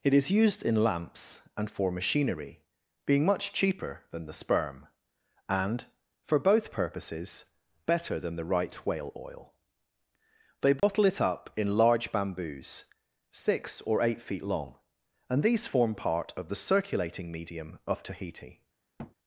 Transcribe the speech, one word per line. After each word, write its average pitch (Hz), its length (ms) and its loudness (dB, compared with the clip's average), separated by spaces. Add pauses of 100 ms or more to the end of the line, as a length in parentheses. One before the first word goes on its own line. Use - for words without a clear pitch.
It 139 120 6
is 139 160 4
used 214 340 4
in 110 180 4
lamps - 720 0
and - 140 -4
for 95 220 -2
machinery, 90 720 -2 (420)
being 139 180 4
much 190 300 0
cheaper 120 560 -2
than 82 160 -8
the 76 80 -8
sperm, 73 540 0 (600)
and, 98 380 -2 (380)
for 147 160 2
both 214 320 2
purposes, 85 720 -2 (420)
better 165 320 0
than 85 200 -4
the 82 80 -6
right 90 280 0 (120)
whale 78 280 -2
oil. 67 420 -14 (1040)
They 139 100 4
bottle 202 320 2
it 190 160 4
up 92 380 0
in 101 200 0
large 117 360 4
bamboos, 90 720 -4 (460)
six - 500 0
or 107 200 0
eight 120 200 0
feet - 220 -6
long; 82 340 -4 (520)
and 131 140 2
these 233 240 2
form 117 280 2
part 85 420 -4
of 90 100 -8
the - 140 -2
circulating 95 680 0
medium 82 560 -10
of - 160 -4
Tahiti. 85 600 -10 (640)